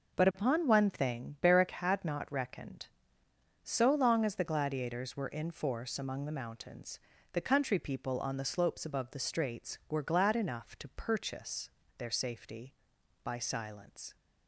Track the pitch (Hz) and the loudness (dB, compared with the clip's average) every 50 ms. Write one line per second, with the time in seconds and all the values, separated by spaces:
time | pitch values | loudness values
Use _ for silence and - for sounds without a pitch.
0 | _ _ _ - 180 185 - - 202 247 294 339 339 269 220 214 208 202 - - | _ _ _ 4 4 4 4 2 2 2 2 2 4 6 6 6 6 4 2 0
1 | 143 127 120 117 131 143 147 - - 175 180 180 185 180 - - 180 180 196 190 | 0 0 0 -4 -8 -10 -6 2 4 6 6 6 6 2 -2 -4 0 0 0 0
2 | - 165 147 147 - - 143 135 123 - - - - - - - - - _ _ | 0 -4 -4 -4 -4 -4 -2 -4 -4 -4 -8 -12 -12 -12 -14 -16 -16 -20 _ _
3 | _ _ _ _ _ _ _ _ _ _ _ _ _ - - - 226 254 294 285 | _ _ _ _ _ _ _ _ _ _ _ _ _ -6 2 4 6 6 6 6
4 | 277 240 233 226 220 214 - - 170 - 156 151 143 139 139 131 127 120 120 120 | 6 6 6 6 4 0 0 0 0 0 2 2 2 2 0 -2 -2 -2 -2 -4
5 | 127 127 - 139 139 - - 151 151 170 - - - 143 120 113 120 - - - | -6 -6 -4 -4 -4 -4 -2 -4 -4 -4 -4 -2 0 0 0 -2 -4 -6 -6 -6
6 | 135 135 135 139 143 151 156 143 120 113 113 - - - - 107 101 - - - | -4 -4 -4 -4 -4 -4 -4 -6 -6 -8 -10 -12 -14 -16 -14 -14 -14 -14 -14 -16
7 | _ _ _ _ _ _ - 180 - - 262 285 277 - 220 165 - - 135 131 | _ _ _ _ _ _ -4 -4 2 4 2 2 4 2 0 0 0 -2 -4 -2
8 | - 135 131 - - 135 135 135 135 - - - 175 170 - - - 156 143 135 | -2 -2 -2 0 -2 -2 -2 -2 -4 -2 0 2 2 2 0 -2 -8 -4 -4 -4
9 | 127 120 - 139 - - - 165 151 123 117 - _ - - - _ _ 151 156 | -4 -4 -6 -6 -6 -4 0 0 0 0 -2 -6 _ -12 -14 -14 _ _ -2 -2
10 | 139 - 160 175 190 208 220 233 214 156 123 117 - - - _ - - _ - | 0 2 2 4 4 4 4 2 0 0 -2 -4 -6 -12 -16 _ -14 -12 _ -8
11 | - - 226 202 - - - - - - - - - - _ _ _ _ _ - | -2 -2 -2 0 -2 -6 -8 -8 -8 -8 -8 -8 -10 -12 _ _ _ _ _ -8
12 | 123 117 - - - 123 117 - - - 113 113 120 131 _ _ _ _ _ _ | -6 -4 -2 -2 -2 -4 -6 -8 -12 -12 -12 -12 -12 -14 _ _ _ _ _ _
13 | _ _ _ _ _ 123 120 120 - - - 117 110 107 107 104 95 - _ - | _ _ _ _ _ -6 -4 -4 -4 -4 -4 -4 -4 -6 -10 -14 -16 -20 _ -16
14 | - - - _ _ _ _ _ _ | -16 -16 -16 _ _ _ _ _ _